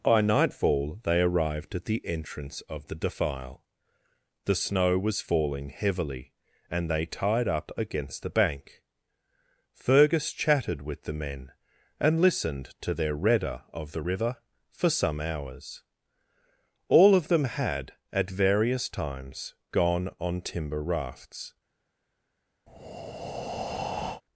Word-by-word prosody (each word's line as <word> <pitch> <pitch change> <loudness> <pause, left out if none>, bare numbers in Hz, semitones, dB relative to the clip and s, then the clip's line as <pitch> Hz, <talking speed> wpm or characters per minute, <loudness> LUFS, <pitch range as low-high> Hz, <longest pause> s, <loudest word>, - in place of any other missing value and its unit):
By 115 -1 +6
nightfall 90 -6 +2
they 85 +1 +3
arrived 80 -4 0
at 90 0 -5
the 110 +1 -1
entrance 75 -3 -6
of - - -10
the - - -6
defile. 65 -2 -4 0.8
The - - +2
snow 90 -2 +2
was 105 +2 0
falling 70 -4 -1
heavily, 80 -7 -3 0.4
and 85 0 -2
they 80 0 +1
tied 105 +7 0
up 75 -1 -2
against - - -4
the - - -3
bank. 70 -1 0 0.9
Fergus 150 +4 +5
chatted 130 - +1
with 75 0 -7
the - - -5
men, 70 -3 -7 0.5
and 155 +2 +4
listened 80 - +2
to - - -1
their 75 -2 -1
redder 110 +9 +1
of 75 -1 -7
the 80 0 -5
river, 110 +9 -1 0.3
for - - +1
some 75 0 +1
hours. 70 -3 -7 1.1
All 195 +3 +10
of 175 -5 +3
them 165 -5 +4
had, 125 - -3 0.2
at - - +1
various 105 +6 +2
times, 65 -6 -7 0.2
gone 85 +2 +2
on 90 +1 -3
timber 75 -2 -4
rafts. 80 -6 -5
85 Hz, 120 wpm, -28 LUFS, 75-105 Hz, 1.1 s, All